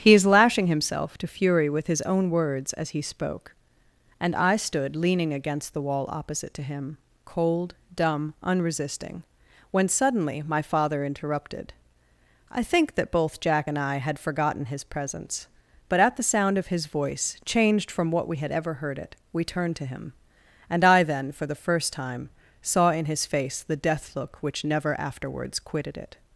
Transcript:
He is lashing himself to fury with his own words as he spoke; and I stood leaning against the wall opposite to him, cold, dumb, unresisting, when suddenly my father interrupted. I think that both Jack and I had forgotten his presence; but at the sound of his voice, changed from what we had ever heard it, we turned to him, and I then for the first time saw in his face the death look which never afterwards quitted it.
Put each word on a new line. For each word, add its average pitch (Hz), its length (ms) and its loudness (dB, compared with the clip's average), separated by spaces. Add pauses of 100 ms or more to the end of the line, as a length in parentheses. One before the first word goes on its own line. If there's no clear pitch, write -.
He 214 140 12
is 196 100 6
lashing 202 400 6
himself 151 540 -2
to 175 80 -8
fury 170 420 2
with 151 160 -2
his 160 160 0
own 190 300 0
words 147 420 -2
as - 160 -6
he 143 140 -4
spoke; - 500 -8 (680)
and 175 160 -2
I 185 200 2
stood 143 400 -4
leaning 170 360 2
against 147 440 -6
the 151 60 -2
wall 139 280 -2
opposite - 460 -8
to 156 80 -10
him, 143 340 -8 (300)
cold, 170 480 -2 (200)
dumb, 156 480 0
unresisting, 165 840 -2 (480)
when 190 180 4
suddenly 185 580 0
my 156 140 2
father 151 420 0
interrupted. 147 680 -6 (760)
I 247 140 -2
think 330 320 2
that - 160 -2
both 160 300 0
Jack 151 280 0
and 147 120 -2
I 139 180 -2
had 143 220 -4
forgotten 147 480 -2
his 139 180 -8
presence; - 600 -8 (420)
but 180 100 2
at 233 180 6
the 240 120 -2
sound 196 300 2
of 185 80 -4
his 170 180 -2
voice, 139 580 -4
changed 214 480 2
from 165 200 -2
what 170 160 0
we 170 100 -4
had 147 140 -6
ever 156 240 -4
heard 139 240 -6
it, - 160 -14 (180)
we 165 120 0
turned 170 320 -2
to 139 100 -8
him, - 260 -10 (560)
and 170 160 2
I 185 200 8
then 139 260 -2
for 147 160 -6
the 147 80 -4
first 170 360 0
time 127 380 -8 (320)
saw 175 300 4
in 160 160 -2
his 151 180 -2
face 135 420 -2
the 156 100 -2
death 156 380 -2
look - 260 -8
which 147 220 -4
never 151 380 0
afterwards 131 580 -6
quitted 143 380 -6
it. - 200 -14 (200)